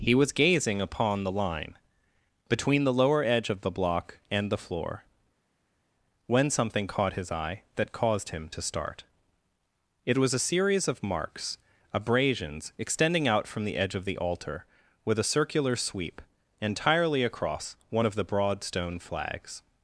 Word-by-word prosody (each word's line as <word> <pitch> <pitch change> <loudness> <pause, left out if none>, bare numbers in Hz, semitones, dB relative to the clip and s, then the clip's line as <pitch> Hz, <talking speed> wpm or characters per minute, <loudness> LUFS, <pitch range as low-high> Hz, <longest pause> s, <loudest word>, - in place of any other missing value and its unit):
He 120 +3 +5
was 135 +1 +5
gazing 140 - +4
upon 100 +3 -1
the 95 - -1
line, 95 -5 -3 0.7
between 140 +1 +3
the 130 - +4
lower 135 +4 +5
edge 115 -4 +2
of 100 -3 -4
the 95 - -1
block 90 -1 -2
and 100 0 0
the - - +1
floor, - - -7 1.2
when 130 +5 +4
something 110 -6 0
caught 95 -1 -1
his 90 - -7
eye 80 -1 -5
that - - -1
caused 110 -4 0
him 80 -2 -8
to - - -9
start. - - -5 1.0
It 125 +2 +3
was 130 0 +4
a 125 - +2
series 190 0 +3
of 145 -5 -2
marks 100 -3 -4 0.4
abrasions 110 - +1
extending 160 -2 +2
out 105 -2 +3
from 110 - -5
the 105 - -3
edge 95 +1 0
of 95 -2 -4
the 95 - -3
altar, 90 0 -5 0.4
with 110 0 +1
a 110 - +2
circular 150 -4 +2
sweep, 95 -8 -4 0.4
entirely 140 - +3
across 120 - -3
one 115 +1 +2
of 110 -2 +1
the 100 -4 -1
broad 100 0 0
stone 85 -2 -4
flags. - - -7
110 Hz, 160 wpm, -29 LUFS, 95-135 Hz, 1.2 s, He